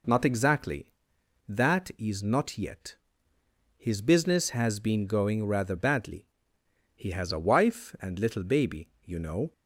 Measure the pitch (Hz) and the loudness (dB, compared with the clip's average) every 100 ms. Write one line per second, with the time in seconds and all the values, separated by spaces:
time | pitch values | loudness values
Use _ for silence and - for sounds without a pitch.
0 | - 123 143 117 139 147 - 71 - _ | 2 2 2 2 2 2 -2 -8 -10 _
1 | _ _ _ _ - 101 131 180 185 - | _ _ _ _ -8 0 2 2 -2 -6
2 | 107 98 104 127 147 - 95 - - - | -4 -2 0 0 -2 -6 -8 -8 -18 -20
3 | _ _ _ _ _ _ _ _ 117 104 | _ _ _ _ _ _ _ _ -2 0
4 | 113 170 170 175 - 120 117 104 107 107 | 4 4 6 0 0 0 0 0 0 0
5 | 98 107 101 110 104 101 95 90 131 139 | 2 0 2 0 0 0 0 -2 0 0
6 | 101 90 _ _ _ _ _ _ _ _ | -4 -14 _ _ _ _ _ _ _ _
7 | 101 87 87 78 85 139 226 - - - | -6 -4 -4 -2 4 4 4 0 -16 -10
8 | 95 90 113 - 92 143 110 80 - _ | -8 -2 -2 -2 0 0 0 -4 -14 _
9 | - 87 82 85 160 _ | -10 -6 -4 -4 -4 _